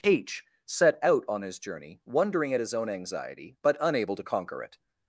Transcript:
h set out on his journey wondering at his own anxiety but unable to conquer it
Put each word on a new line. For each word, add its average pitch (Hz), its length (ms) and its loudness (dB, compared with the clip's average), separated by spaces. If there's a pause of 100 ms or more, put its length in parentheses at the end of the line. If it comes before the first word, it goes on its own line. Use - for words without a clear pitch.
h 185 400 2 (220)
set 156 380 4
out 151 240 6
on 104 160 -4
his 92 160 -10
journey 80 460 -12
wondering 151 500 0
at 123 60 2
his 113 140 -4
own 113 140 -2
anxiety 85 720 -8
but 147 200 4
unable 117 340 0
to 98 80 -10
conquer 85 400 -4
it - 140 -18 (300)